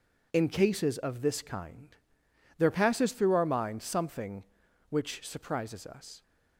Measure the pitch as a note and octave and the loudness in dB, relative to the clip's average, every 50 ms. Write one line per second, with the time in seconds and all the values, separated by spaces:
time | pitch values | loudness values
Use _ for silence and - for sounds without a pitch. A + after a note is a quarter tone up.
0 | _ _ _ _ _ _ - E3 E3 D3+ - F3 G3 G#3+ F#3+ - E3+ D3 B2 - | _ _ _ _ _ _ 2 2 2 2 4 2 2 2 4 0 0 0 0 0
1 | - C#3 B2 A#2+ B2 D3 C#3+ - - - C3 G2 F2 D#2 - A#2 C#3 - - _ | -4 -4 -4 0 0 0 0 0 -8 -8 -8 -8 -8 -10 -14 -18 -20 -20 -20 _
2 | _ _ _ _ _ _ _ _ _ _ _ - E3 D#3 D3+ F3 G3+ A3+ A#3 - | _ _ _ _ _ _ _ _ _ _ _ 2 2 2 4 4 2 2 4 2
3 | C4 G#3+ - - G#3 F#3+ F#3 F3 E3+ D#3 C3+ A#2+ A2+ G#2+ G#2+ A2 - - - F3+ | 0 0 2 2 2 4 6 4 4 2 2 0 0 -2 -6 -8 -8 -4 -2 -2
4 | E3+ D3+ - - G#2+ G2 G2+ G2 - _ _ _ _ _ _ _ _ _ D3 D3+ | -2 -2 -6 -8 -8 -6 -8 -10 -14 _ _ _ _ _ _ _ _ _ -2 -2
5 | D3 - - - - - - E3+ - - D#3 B2+ A2 A2+ A2+ F#2+ - - - C3+ | -2 -2 -10 -12 -12 -12 -14 -14 -6 -4 -4 -4 -4 -6 -10 -14 -14 -16 -18 -16
6 | - - - - _ _ _ _ _ _ _ | -18 -18 -20 -20 _ _ _ _ _ _ _